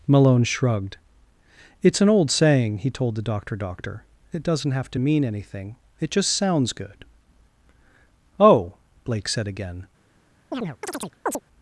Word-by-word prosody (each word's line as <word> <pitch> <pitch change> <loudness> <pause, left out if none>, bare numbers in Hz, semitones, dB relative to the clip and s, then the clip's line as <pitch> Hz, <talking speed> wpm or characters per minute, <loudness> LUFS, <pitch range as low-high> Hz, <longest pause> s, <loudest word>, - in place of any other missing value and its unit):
Malone 135 -4 +6
shrugged. 110 -5 -2 0.9
"It's 185 +2 +4
an 200 - +6
old 190 - +4
saying," 130 -9 +3
he 135 - -3
told 125 -2 -4
the 110 - -5
doctor 110 +1 -6
doctor. 100 +2 -10 0.3
"It 170 - -6
doesn't 150 -3 -2
have 130 -1 -4
to 130 - -5
mean 145 +3 +1
anything. 100 -1 -10 0.2
It 160 - -4
just 200 +2 +1
sounds 160 - +1
good." 100 -1 -15 1.4
"Oh," 120 - +6 0.3
Blake 110 -6 -6
said 110 -3 -2
again. 95 -2 -11
120 Hz, 130 wpm, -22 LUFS, 105-145 Hz, 1.4 s, Malone